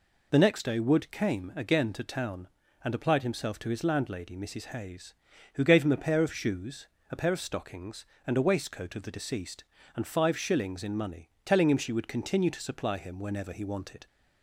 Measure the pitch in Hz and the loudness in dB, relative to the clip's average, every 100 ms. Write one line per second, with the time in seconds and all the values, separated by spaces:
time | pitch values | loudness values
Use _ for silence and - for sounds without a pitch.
0 | _ _ _ 143 202 - - 117 113 156 | _ _ _ 8 8 4 -2 0 4 2
1 | - - 208 107 90 - 110 160 113 101 | 2 -2 -2 0 -4 -8 0 2 2 -4
2 | - - 120 92 92 _ _ _ 127 117 | -8 -6 -6 -8 -14 _ _ _ -4 -2
3 | - 151 120 113 113 104 117 117 165 151 | 2 2 0 -4 -6 -4 -4 -2 0 0
4 | 113 90 87 90 101 110 - 127 98 90 | 0 -6 -8 -10 -8 -10 -10 -10 -10 -12
5 | - _ _ - - - 139 165 143 175 | -18 _ _ -20 -10 -2 8 8 8 2
6 | - 156 160 - 117 92 101 - - _ | 2 2 2 0 -4 -4 -8 -14 -20 _
7 | _ - 165 185 - 90 - 92 92 - | _ -2 -2 -2 -4 -8 -8 -12 -12 -14
8 | - _ - 123 143 190 - - 90 107 | -20 _ 0 2 4 2 -2 -8 -8 -8
9 | 101 98 - 113 90 - _ _ - - | -10 -10 -6 -6 -6 -14 _ _ -12 -6
10 | 110 165 160 160 - 170 95 92 104 104 | -2 2 2 0 0 0 0 -4 -4 -4
11 | 104 82 - _ - 196 160 135 - 113 | -4 -8 -16 _ 2 6 6 4 2 -2
12 | - 123 - 196 180 - - - 113 98 | -2 -6 -2 2 2 0 -10 -4 -4 -4
13 | 95 92 101 101 92 90 101 101 90 - | -8 -8 -4 -4 -6 -6 -4 -4 -6 -16
14 | - _ _ _ | -20 _ _ _